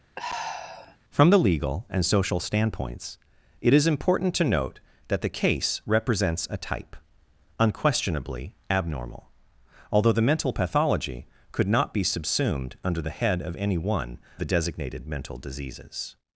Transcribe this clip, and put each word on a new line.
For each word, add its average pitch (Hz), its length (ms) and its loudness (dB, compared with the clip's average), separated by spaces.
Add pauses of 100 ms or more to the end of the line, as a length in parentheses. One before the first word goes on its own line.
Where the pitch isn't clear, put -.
(1080)
From 151 220 6
the 196 80 8
legal 80 500 2
and 95 160 0
social 95 340 2
standpoints - 760 -4 (420)
it 120 140 4
is 147 140 6
important 180 480 0
to 175 80 0
note 78 380 0 (260)
that 98 140 0
the 98 80 -2
case - 560 -2
represents 98 640 2
a 101 80 -4
type, - 360 -6 (640)
unquestionably 76 960 0 (160)
abnormal, 80 600 -2 (640)
although 107 180 6
the 110 100 4
mental 135 300 2
pathology 95 760 0 (280)
could 95 160 0
not 123 240 2
be 101 100 0
subsumed 80 800 -2
under 82 180 0
the 78 140 -4
head 95 260 0
of 85 140 -6
any 98 220 0
one 80 400 -2 (200)
the 80 80 -2
designated 73 600 -2
mental 69 300 -6
diseases. 67 800 -10 (200)